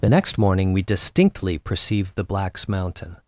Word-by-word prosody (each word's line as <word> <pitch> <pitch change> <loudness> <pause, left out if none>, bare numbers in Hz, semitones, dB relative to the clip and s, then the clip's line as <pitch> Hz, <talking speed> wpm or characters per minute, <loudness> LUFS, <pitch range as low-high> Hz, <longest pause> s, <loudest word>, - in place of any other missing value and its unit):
The - - +3
next 195 - +4
morning 95 -3 +2
we 95 +1 +2
distinctly 95 - +2
perceived 95 +2 -2
the 105 - -3
blacks 95 +1 -4
mountain. 90 -3 -5
95 Hz, 165 wpm, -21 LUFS, 90-100 Hz, -, next